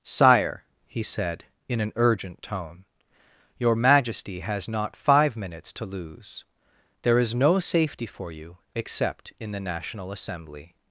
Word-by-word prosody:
"Sire," - - +5 0.2
he - - -5
said - - 0 0.2
in 120 - -1
an 110 0 -3
urgent 110 -6 +1
tone, 90 -2 -9 0.7
"Your 120 -2 +3
Majesty 115 -6 +3
has 100 0 -3
not 110 -1 -4
five 145 -2 +4
minutes 90 -7 -8
to 115 - -6
lose; 90 -6 -6 0.6
there 120 0 +4
is 120 -1 +1
no 150 +9 +4
safety 160 -8 +1
for 90 -5 -10
you 80 +2 -14 0.2
except - - -2
in 110 - -8
the 100 - -5
National 95 +1 -7
Assembly. 80 -5 -6
105 Hz, 145 wpm, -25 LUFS, 90-120 Hz, 0.7 s, Sire